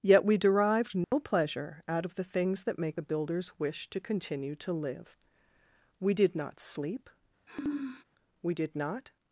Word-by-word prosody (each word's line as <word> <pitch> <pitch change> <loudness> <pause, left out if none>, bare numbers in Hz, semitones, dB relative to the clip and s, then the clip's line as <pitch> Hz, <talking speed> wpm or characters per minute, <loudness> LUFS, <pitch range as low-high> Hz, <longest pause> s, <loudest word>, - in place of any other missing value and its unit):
Yet 195 -1 +9
we 215 0 +6
derived 205 +3 +5
no 185 +10 +2
pleasure 160 - -1
out 165 +2 -1
of 180 -1 -8
the 190 - -3
things 185 +1 0
that - - -2
make 165 0 -2
the 170 -3 -6
Builders 170 +4 -2
wish 150 +1 -3
to 195 - -4
continue 150 -9 -4
to 180 - -4
live. 150 -6 -5 0.8
We 195 +2 +3
did 190 -3 +4
not 150 -3 -6
sleep; 170 - -3 1.3
we 175 0 0
did 155 -2 -3
not 155 - -4
175 Hz, 160 wpm, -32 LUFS, 155-195 Hz, 1.3 s, Yet